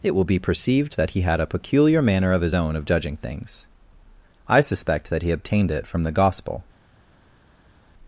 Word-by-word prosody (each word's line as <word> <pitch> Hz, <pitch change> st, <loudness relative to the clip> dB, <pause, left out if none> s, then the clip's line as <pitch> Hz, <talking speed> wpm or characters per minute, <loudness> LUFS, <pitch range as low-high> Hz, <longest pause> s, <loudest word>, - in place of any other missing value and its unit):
It -, -, 0 dB
will 95 Hz, 0 st, +2 dB
be 95 Hz, -3 st, 0 dB
perceived 135 Hz, +9 st, 0 dB
that -, -, -1 dB
he 95 Hz, -, -3 dB
had 85 Hz, -2 st, 0 dB
a 80 Hz, -, 0 dB
peculiar 150 Hz, -, +2 dB
manner 95 Hz, -6 st, +2 dB
of 90 Hz, -, +1 dB
his 85 Hz, 0 st, -1 dB
own 80 Hz, -3 st, -1 dB
of 75 Hz, -, -7 dB
judging 75 Hz, -3 st, -2 dB
things: -, -, -12 dB, 0.8 s
I -, -, +6 dB
suspect -, -, 0 dB
that 80 Hz, +1 st, -3 dB
he 85 Hz, -, -1 dB
obtained 90 Hz, +2 st, -1 dB
it -, -, -6 dB
from 85 Hz, -1 st, -4 dB
the 80 Hz, -, -4 dB
Gospel. 95 Hz, +2 st, 0 dB
90 Hz, 185 wpm, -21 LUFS, 80-100 Hz, 0.8 s, I